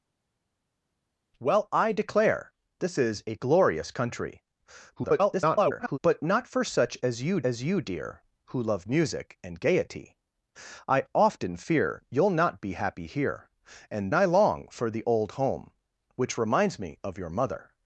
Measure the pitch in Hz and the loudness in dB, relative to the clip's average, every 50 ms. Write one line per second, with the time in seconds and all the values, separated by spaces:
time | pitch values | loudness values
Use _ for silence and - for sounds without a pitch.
0 | _ _ _ _ _ _ _ _ _ _ _ _ _ _ _ _ _ _ _ _ | _ _ _ _ _ _ _ _ _ _ _ _ _ _ _ _ _ _ _ _
1 | _ _ _ _ _ _ _ _ 117 135 185 214 202 _ - 160 190 226 208 190 | _ _ _ _ _ _ _ _ 0 2 2 2 2 _ 2 2 2 2 0 -2
2 | 208 - - 208 220 180 98 - - - _ _ _ _ _ _ - 180 - 147 | -4 0 2 4 4 4 2 0 -4 -12 _ _ _ _ _ _ -6 -2 2 2
3 | 127 113 107 98 _ 110 110 - - 127 151 185 180 123 85 78 76 - - - | 2 2 0 -4 _ -8 -8 -4 0 4 4 6 6 4 2 0 -6 -6 -4 -4
4 | 123 120 - - 92 - - - _ _ _ _ _ _ - - - - _ - | -4 -4 -4 -6 -8 -8 -8 -14 _ _ _ _ _ _ -20 -20 -20 -20 _ -6
5 | 123 - 160 - 196 202 - 185 175 160 151 - 196 151 - - - - 151 135 | 0 0 2 2 2 0 2 0 0 2 2 4 2 2 0 -2 -6 -6 -6 2
6 | - 170 151 - 143 160 196 240 247 - - 254 233 - - 156 120 - - - | 2 2 2 2 0 0 0 0 -2 -2 -2 -2 -2 0 2 2 2 2 0 -4
7 | - 127 117 113 127 165 202 180 - 139 120 113 127 156 202 180 - 101 90 78 | -2 -2 -2 -2 -2 -2 -2 0 0 -2 -2 -2 -2 -2 -2 -2 -2 -4 -6 -6
8 | 62 55 - - _ _ _ _ _ _ - 131 117 110 107 92 - 104 127 165 | -8 -10 -12 -14 _ _ _ _ _ _ -4 -4 -2 -2 -2 -2 -2 -2 0 0
9 | 165 113 92 69 67 _ - _ - 90 87 87 - 139 185 151 - - - 76 | 0 0 -2 -8 -8 _ -18 _ -14 -14 -12 -2 0 2 2 2 0 -2 -8 -16
10 | - - _ _ _ _ _ _ _ _ _ - - - - - - - 131 135 | -16 -16 _ _ _ _ _ _ _ _ _ -20 -20 -20 -20 -14 0 2 2 2
11 | - _ _ 160 208 214 - _ 113 92 87 90 - - 165 143 101 71 52 - | 2 _ _ 4 4 4 2 _ -6 -6 -6 -8 -4 0 0 2 2 0 -2 -6
12 | _ _ 117 131 175 214 185 156 170 165 87 - - 98 90 - 104 95 - 87 | _ _ 0 2 2 2 4 2 0 0 -2 -6 -8 -8 -6 -4 -4 -6 -6 -8
13 | 82 - - 139 143 104 64 - - _ _ _ _ - - - - _ - 107 | -14 -8 -4 -4 -4 -4 -4 -6 -14 _ _ _ _ -20 -20 -20 -16 _ -6 -6
14 | 98 98 123 175 196 180 165 190 214 156 85 71 71 - - - 123 113 107 113 | -2 0 2 2 2 4 4 4 4 4 2 -2 -8 -16 -8 -4 -4 -4 -4 -2
15 | - - 117 110 107 95 - - 135 127 92 67 50 - _ _ _ _ _ _ | 0 2 2 2 0 -2 -2 -2 -2 -2 -2 -4 -8 -16 _ _ _ _ _ _
16 | _ _ _ - 123 120 - - 113 107 123 170 208 196 - - 98 80 69 _ | _ _ _ -4 -2 -2 0 -2 0 2 2 2 2 0 -2 -6 -10 -12 -10 _
17 | - 98 90 101 90 80 82 104 135 117 - - - _ _ _ _ | -10 -10 -8 -8 -10 -6 -2 -2 -2 -2 -4 -8 -10 _ _ _ _